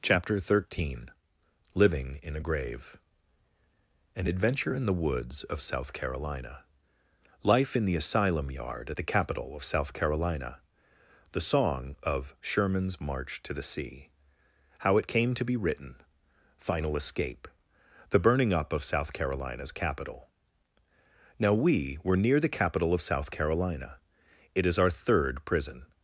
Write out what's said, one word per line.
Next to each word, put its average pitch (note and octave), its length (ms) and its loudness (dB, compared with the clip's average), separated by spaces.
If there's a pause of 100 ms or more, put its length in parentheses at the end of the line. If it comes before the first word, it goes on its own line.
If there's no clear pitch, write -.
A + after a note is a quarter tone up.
CHAPTER G2 360 0
thirteen D#2 720 -2 (640)
Living C#2+ 480 2
in D2+ 120 -8
a D2+ 60 -4
grave C2 560 -6 (1200)
An F2+ 120 -2
adventure G#2 460 0
in C3+ 120 -2
the G2+ 80 2
woods C2 500 -2
of - 160 -6
South C2 320 0
Carolina C2 680 -8 (840)
Life B2+ 340 4
in A#2 80 2
the F#2 120 4
asylum D#2+ 560 4
yard A#1+ 400 -8
at D2 80 -6
the D2+ 100 -6
capital C#2 480 -2
of D2 80 -6
South D2 300 0
Carolina D#2 680 -2 (720)
The - 80 -4
song C#2 640 2
of C#2 380 -4
"Sherman's F#2+ 580 0
March C#2 440 -6
to - 100 -8
the - 100 -4
Sea" C#2 460 -2 (680)
How G2 180 4
it A2 100 0
came A#2+ 260 2
to B2 120 -2
be B2 100 0
written D2 400 -4 (600)
Final D#2 400 -2
escape - 500 -2 (600)
The G2+ 100 4
burning A#2 320 4
up D#2+ 220 0
of D2 100 -2
South D2 300 -2
Carolina's C2+ 580 -4
capital. - 560 -8 (1120)
Now G#2 140 4
we G#2 500 2
were F#2 140 4
near B2 240 4
the D#3 80 0
capital E2+ 440 0
of F2 80 2
South C#2+ 300 -2
Carolina. D#2+ 680 -4 (560)
It F#2+ 100 0
is - 120 4
our F#2 140 4
third D2 540 0
prison. C2+ 400 -4 (180)